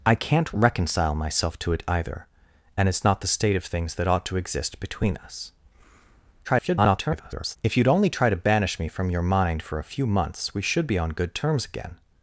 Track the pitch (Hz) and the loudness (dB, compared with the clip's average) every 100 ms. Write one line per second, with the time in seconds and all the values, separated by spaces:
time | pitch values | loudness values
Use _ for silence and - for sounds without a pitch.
0 | 113 113 - 151 - 101 120 - 85 - | 4 2 2 0 0 2 2 2 -2 0
1 | 80 76 78 - 82 - - 82 - 87 | 0 0 -2 -2 -2 -4 -2 -2 0 -2
2 | - - - _ _ _ _ - 95 92 | -2 -10 -14 _ _ _ _ 0 2 4
3 | 107 95 - - 107 98 - 85 85 - | 2 2 -2 0 2 0 -2 -4 -4 -2
4 | 87 90 - 92 85 67 - - - - | 2 2 0 -4 -4 -6 -6 -8 -12 -2
5 | 107 78 - - - _ _ _ - - | -2 -2 -10 -16 -16 _ _ _ -20 -20
6 | _ _ _ _ - 123 - 180 208 190 | _ _ _ _ -2 0 0 4 4 4
7 | - - - - - - 110 127 120 180 | 0 -4 -6 -10 -10 -4 0 2 4 4
8 | 208 - 120 90 107 107 95 - 80 - | 2 2 0 2 2 2 2 -2 -6 -2
9 | 92 87 87 95 90 80 - 78 - - | 0 0 2 2 2 -2 -4 -8 -6 -4
10 | 127 101 82 - - 104 - 175 151 95 | 0 0 0 -4 -6 -4 -2 -2 0 0
11 | 82 80 87 - 147 147 - 57 85 87 | -2 -2 -4 -2 -2 0 -2 -10 -12 -16
12 | _ _ | _ _